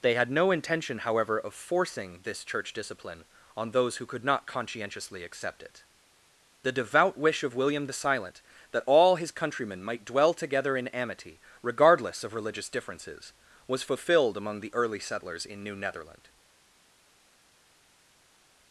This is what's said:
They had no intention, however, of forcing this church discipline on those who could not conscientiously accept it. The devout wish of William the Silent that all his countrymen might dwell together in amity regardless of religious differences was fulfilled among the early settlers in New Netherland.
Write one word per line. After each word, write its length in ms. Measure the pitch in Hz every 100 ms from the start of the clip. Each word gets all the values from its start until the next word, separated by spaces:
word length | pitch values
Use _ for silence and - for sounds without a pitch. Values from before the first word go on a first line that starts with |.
They 140 | 123
had 160 | 120 123
no 200 | 143 190
intention, 480 | 170 - 165 - 113
however, 380 | 117 113 107 110
of 160 | 104
forcing 680 | - - 180 180 - 95 87
this 200 | 92 -
church 300 | - 110 -
discipline 520 | - 104 104 95 82 80 - -
on 160 | - 113
those 260 | 127 123 -
who 100 | 120
could 160 | 127
not 240 | 127 139 -
conscientiously 760 | 131 113 113 101 104 - 98
accept 380 | 85 - 92 -
it. 240 | - - _ _ _ _ _ _ _ _
The 80 | 131
devout 460 | 127 110 147 185 165
wish 260 | 156 151
of 120 | 139
William 320 | 120 139 147 139
the 60 |
Silent 480 | - 147 131 92 - _ - -
that 120 | 120
all 300 | - 147 180
his 160 | 175 131
countrymen 520 | - 156 143 113 92
might 220 | 101 117
dwell 280 | 104 131 156
together 440 | 170 156 135 139 131
in 100 | 123
amity 520 | 123 120 92 87 78 - -
regardless 640 | 117 117 151 170 101 -
of 100 | 113
religious 360 | 113 107 104 -
differences 640 | 127 - 87 - 76 - _ - - -
was 160 | 131
fulfilled 540 | - 131 - 170 123 101
among 240 | 104 104
the 120 | 101
early 260 | 117 117 101
settlers 460 | - 107 90 85
in 180 | - 101
New 120 | 104
Netherland. 560 | 98 98 87 78 76 - _ _ _ _ _ _ _ _ _ _ _ _ _ _ _ _ _ _ _ _ _ _ _ _